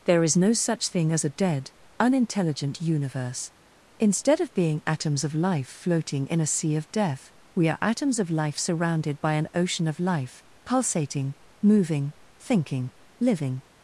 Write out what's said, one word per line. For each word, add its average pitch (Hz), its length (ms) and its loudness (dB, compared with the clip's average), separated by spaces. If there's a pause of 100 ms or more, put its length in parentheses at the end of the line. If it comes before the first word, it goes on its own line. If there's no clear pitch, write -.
There 170 180 4
is 160 120 2
no 190 180 6
such - 340 -2
thing 160 260 0
as 160 140 0
a 143 100 -4
dead, 156 360 -2 (280)
unintelligent 202 800 0
Universe. 135 720 -4 (480)
Instead 254 400 2
of 330 140 -4
being 156 340 0
atoms 156 380 -2
of 147 80 -4
Life 160 340 0
floating 151 600 -2
in 165 120 0
a 156 60 2
sea 151 300 -2
of 156 140 -6
death, 185 440 -4 (200)
we 165 140 2
are 156 140 0
atoms 233 360 0
of 180 120 -2
Life 156 280 -2
surrounded 160 640 -2
by 156 140 0
an 151 200 0
ocean 175 340 0
of 151 120 -4
Life, 170 420 -4 (220)
pulsating, 147 720 -2 (260)
moving, 170 520 4 (240)
thinking, 139 560 -2 (260)
living. 147 420 0 (220)